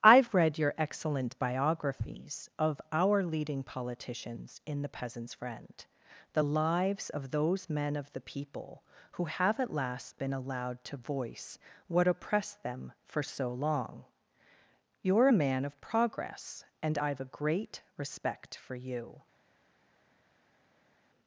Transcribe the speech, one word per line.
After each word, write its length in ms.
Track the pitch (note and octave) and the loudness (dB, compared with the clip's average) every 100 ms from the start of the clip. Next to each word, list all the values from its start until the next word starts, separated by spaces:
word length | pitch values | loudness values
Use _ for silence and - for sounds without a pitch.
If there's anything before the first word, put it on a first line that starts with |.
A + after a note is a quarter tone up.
I've 300 | G#3+ B3+ A#3+ | 12 10 8
read 240 | F#3 D#3+ D3+ | 4 4 4
your 160 | D3 - | 0 2
excellent 580 | D#3 - D#3+ C#3+ B2+ - | -2 -2 -2 0 -2 -2
biographies 1120 | B2+ B2+ D3 E3 C#3+ - A2 A#2 C#3 - - - | -2 2 2 2 -2 -2 -6 -8 -12 -14 -14 -2
of 240 | D#3 D3 - | -2 -2 -4
our 320 | D#3 F#3+ G#3 | 0 2 2
leading 380 | F3+ D#3 D3+ C#3 | 2 -2 -2 -4
politicians 960 | C3 C3 B2 A#2+ - - - A#2 A#2+ - | -4 -6 -6 -6 -8 -8 -8 -10 -12 -12
in 160 | - C#3+ | -6 -4
the 80 | C#3+ | -4
Peasant's 460 | - B2 B2 A#2 | -6 -8 -8 -10
Friend, 500 | - B2 A#2 - - - _ _ - - | -8 -10 -10 -14 -20 -20 _ _ -20 -4
the 80 | - | 0
lives 720 | D3 D3+ D#3 F3 F#3+ G3 - | 2 2 2 2 0 -2 -6
of 220 | - C3+ | -6 -2
those 360 | D3+ D#3 F#3 - | 0 2 0 -2
men 300 | D3 D3 D3 | -2 0 -2
of 120 | C#3 | -4
the 80 | - | -10
people, 600 | - C#3+ C#3+ A2+ - - _ - - | -8 -10 -8 -10 -10 -16 _ -20 -14
who 140 | - E3 | -6 -4
have 340 | - F#3 A3 | 2 0 2
at 140 | C4 | -2
last 440 | D3+ B2+ B2 - - | -2 -2 -4 -10 -6
been 140 | C3+ | -2
allowed 540 | C3+ C3 B2+ B2 B2 - | -2 -4 -4 -4 -6 -10
to 100 | C#3 | -10
voice 600 | A#2+ C#3 A#2+ A#2+ - - - - _ | -4 -2 -4 -8 -14 -16 -20 -20 _
what 200 | E3+ F3 | 2 4
oppressed 560 | F3 - G#3 - - | 2 0 0 0 -8
them 300 | B2+ B2+ C3 - | -6 -6 -10 -16
for 180 | - D#3 | -6 -4
so 300 | C#3 - B2 | -4 -2 -2
long; 540 | B2 D3+ D3 A2+ - C3 _ _ _ _ _ _ _ _ _ | 0 0 0 -2 -10 -18 _ _ _ _ _ _ _ _ _
you're 260 | F#3 G3+ | 2 6
a 160 | C4 G#3+ | 6 6
man 240 | C#3 C3 | 4 2
of 160 | C#3 _ | -2 _
progress 800 | - A3+ A#3 - - - - - - _ | -2 2 2 0 -8 -10 -14 -16 -20 _
and 160 | D#3 D#3 | -2 0
I've 240 | D3 C#3 | 0 -2
a 100 | C3+ | -6
great 520 | - D3 F3 A3+ - _ - | -2 0 0 -2 -12 _ -8
respect 600 | C#3+ - B2+ - - - | -8 -4 -4 -4 -12 -18
for 180 | - | -12
you." 460 | B2+ B2+ B2 A#2 C3 _ _ _ _ _ _ _ _ _ _ _ _ _ _ _ _ _ _ _ _ | -10 -6 -6 -6 -14 _ _ _ _ _ _ _ _ _ _ _ _ _ _ _ _ _ _ _ _